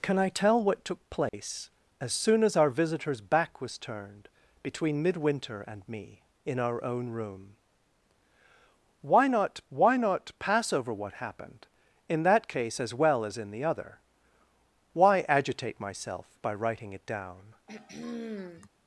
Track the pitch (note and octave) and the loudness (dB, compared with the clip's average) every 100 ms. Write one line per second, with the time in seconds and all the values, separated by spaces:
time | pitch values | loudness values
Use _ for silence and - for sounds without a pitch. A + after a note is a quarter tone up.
0 | - F#3+ F#3+ - G3+ A#3 G3+ - - - | 0 2 0 2 4 4 2 -2 -6 -10
1 | _ - C3 G#2 - - - _ _ _ | _ -4 -4 -4 -12 -12 -14 _ _ _
2 | B2+ - - A3 A3 F3 D3+ B2 E3 D#3+ | -6 -2 4 4 6 4 4 4 0 0
3 | D#3 B2 G2+ D#3 E3 - B2+ - - G#2+ | -4 -6 2 2 2 -6 -12 -10 -10 -10
4 | G2+ G#2 - _ _ _ C#3+ - E3 D3 | -10 -16 -20 _ _ _ -10 -4 -2 0
5 | E3+ F3 D3+ C#3+ - G#2+ G#2 G#2 G#2+ A2 | 0 0 0 -2 -6 -10 -10 -14 -10 -12
6 | G2 A2+ _ _ - B2+ A#2+ A#2+ B2+ B2 | -12 -20 _ _ -6 -2 -2 -2 -4 -4
7 | B2 A2+ G#2+ F#2+ G2 G2+ _ _ _ _ | -4 -6 -8 -10 -18 _ _ _ _ _
8 | _ _ _ _ _ _ _ _ _ _ | _ _ _ _ _ _ _ _ _ _
9 | C#3 G3 C4+ A#3+ F#3+ - _ C3+ G3+ B3+ | 4 6 6 2 0 -4 _ 4 4 6
10 | A3 F3+ - - - A3 - D#3 A#2+ G#2 | 2 0 -6 -8 0 0 2 -2 -2 -6
11 | G2+ - A#2 - - - - _ _ _ | -6 -8 -10 -10 -18 -18 -20 _ _ _
12 | - D#3+ E3 A3 - C#3+ A#2 - A#2 B2 | -4 2 4 4 2 -4 -4 -4 -6 2
13 | D#3 C3 G#2+ G#2+ G2+ G#2+ D3+ D3+ - - | 4 4 0 -6 -10 -4 -4 -4 -8 -18
14 | _ _ _ _ _ _ _ _ _ E3 | _ _ _ _ _ _ _ _ _ 4
15 | F#3+ F#3+ - C#3+ C#3 A#2+ B2 - G2+ F#2+ | 6 6 4 2 2 -4 -6 -6 -10 -8
16 | - F2+ - _ A#2 G#2 A2+ A2 G#2 F#2+ | -10 -10 -12 _ -6 -2 -2 -4 -10 -14
17 | - G#2+ F#2 F2+ G2+ A2+ - G#3+ G#3+ A3 | -8 -8 -8 -14 -20 _ -20 -18 -16 -14
18 | A#3+ A#3 A3+ G#3 F3+ E3+ F#3+ _ | -10 -10 -10 -10 -12 -16 -20 _